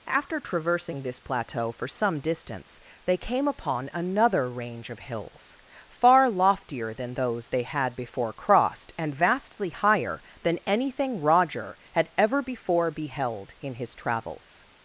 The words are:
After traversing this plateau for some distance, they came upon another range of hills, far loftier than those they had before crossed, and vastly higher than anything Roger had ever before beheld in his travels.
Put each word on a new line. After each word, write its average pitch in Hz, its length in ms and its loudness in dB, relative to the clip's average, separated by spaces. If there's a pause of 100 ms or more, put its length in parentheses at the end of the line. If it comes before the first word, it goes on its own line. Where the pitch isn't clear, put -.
After 285 320 -2
traversing 170 640 -2
this 123 160 -4
plateau 117 520 -2
for - 160 -6
some 180 320 0
distance, 135 600 -6 (260)
they 185 120 2
came 254 300 -2
upon 135 460 -4
another 180 580 2
range 120 380 -8
of 120 100 -10
hills, - 600 -8 (280)
far 262 420 6
loftier 180 640 0
than 123 220 -6
those 120 360 -2
they 123 140 0
had 127 320 -2
before 117 360 -4
crossed, - 680 4
and 156 160 -2
vastly 185 560 0
higher 151 520 2 (200)
than 165 240 2
anything 247 540 0
Roger 151 580 2 (160)
had 165 220 2
ever 220 260 2
before 170 500 0
beheld 123 680 -4
in 135 140 -6
his 120 240 -6
travels. - 720 -6 (180)